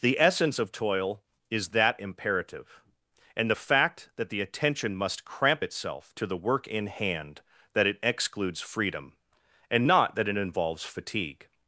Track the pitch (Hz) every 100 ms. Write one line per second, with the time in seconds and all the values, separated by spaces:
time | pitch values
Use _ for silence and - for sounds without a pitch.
0 | 123 131 165 - 160 127 113 - 107 95
1 | 95 107 _ _ _ 113 90 110 113 -
2 | 101 90 110 95 - 76 - - _ _
3 | _ _ _ - 113 107 - 139 165 -
4 | - - 110 104 98 - 147 143 113 95
5 | 95 - - - 135 147 92 - 92 71
6 | - - 98 90 98 131 - 110 101 -
7 | 104 82 76 76 _ _ _ 107 101 101
8 | 117 120 - - 95 82 - - 101 80
9 | 69 _ _ _ _ _ _ 117 127 180
10 | 120 - 101 101 98 90 82 82 - -
11 | - 110 80 67 - _